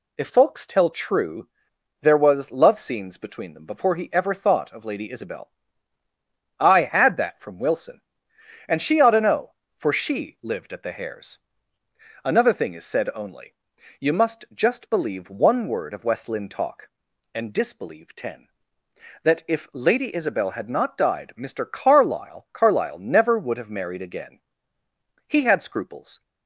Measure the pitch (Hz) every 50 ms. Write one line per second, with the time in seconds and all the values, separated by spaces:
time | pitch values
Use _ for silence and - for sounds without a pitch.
0 | _ _ _ - 143 - - - 330 - - - - - - 196 175 165 - -
1 | - - 202 165 98 80 80 101 - _ _ _ _ _ _ _ _ _ _ _
2 | - 151 151 147 147 147 143 139 135 - 123 131 147 196 214 - - - 127 107
3 | 95 92 87 - - 104 - - 104 87 76 76 78 80 104 - - 190 175 165
4 | 185 - - 175 180 196 190 - - 208 175 101 71 - - 113 110 110 104 101
5 | 107 98 127 120 - 85 82 67 - _ _ _ _ _ _ _ _ _ _ _
6 | _ _ _ _ _ _ _ _ _ _ _ _ 143 170 190 185 147 - - 185
7 | 233 262 170 127 98 85 _ _ - 107 95 87 120 147 165 - - - - _
8 | _ _ _ _ _ _ _ _ _ - - - - - 165 160 - - 311 311
9 | 277 240 214 220 214 208 151 82 - _ _ _ _ _ _ _ - 151 143 -
10 | - - 285 220 113 - _ _ - 113 110 92 - _ 95 87 - 90 85 -
11 | 92 78 57 - - - - _ _ _ _ _ _ _ _ _ _ _ _ _
12 | - - - - _ 135 151 220 240 240 202 - 147 104 85 85 - - - 117
13 | 104 98 - 110 104 98 80 62 60 - _ _ _ _ _ _ _ - _ _
14 | 135 143 156 190 226 220 - _ - _ 107 - 214 240 247 - - _ 233 196
15 | 147 110 95 92 87 - 98 101 135 202 247 247 220 151 113 92 80 76 104 98
16 | - 117 113 - - - 113 107 101 95 - - 92 - - - - _ _ _
17 | _ _ _ _ _ _ _ 113 117 107 104 - 233 - - _ 98 82 80 78
18 | 80 _ - - - 107 76 64 62 _ _ _ _ _ _ _ _ _ _ _
19 | - - - - _ 156 165 - _ - 165 147 - _ - 131 123 165 233 254
20 | 135 - - 170 156 151 107 117 101 95 - - 104 110 123 160 240 277 _ -
21 | 175 127 90 73 73 - - - 123 135 - - 127 _ - - - 262 285 294
22 | 240 156 101 73 - - - 90 _ _ _ - 226 220 180 117 90 73 71 85
23 | 95 110 156 208 220 240 233 220 165 123 117 123 117 104 107 98 92 87 92 92
24 | 92 87 90 87 71 - _ _ _ _ _ _ _ _ _ _ _ _ _ _
25 | _ _ _ _ _ _ - 302 262 240 202 175 - - - 113 - _ - -
26 | - - - _ _ _ _ _ _